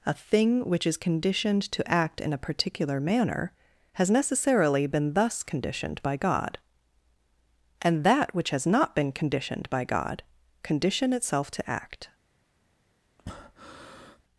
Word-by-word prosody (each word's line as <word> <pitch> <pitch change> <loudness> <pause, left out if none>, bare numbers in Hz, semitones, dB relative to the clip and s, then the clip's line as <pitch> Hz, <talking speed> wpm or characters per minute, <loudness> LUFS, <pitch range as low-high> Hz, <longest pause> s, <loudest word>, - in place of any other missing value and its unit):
A - - +1
thing 230 +3 +2
which 175 -1 0
is 160 -1 +1
conditioned 190 +4 +1
to - - -3
act 165 -1 +1
in 150 - -3
a 140 - -7
particular 155 -3 -2
manner, 190 - 0 0.4
has 185 -1 +1
necessarily 240 - +3
been 150 0 -1
thus 220 +6 +1
conditioned - - -6
by 140 -1 -2
God; - - -1 1.2
and 165 -3 +2
that 255 -1 +4
which 170 -3 -1
has 140 -3 -2
not 170 - +3
been 145 -2 +1
conditioned 145 -2 -4
by 130 -1 -2
God - - -3 0.4
condition 195 - +1
itself 145 - -1
to - - -7
act. - - -7
170 Hz, 130 wpm, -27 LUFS, 145-215 Hz, 1.2 s, that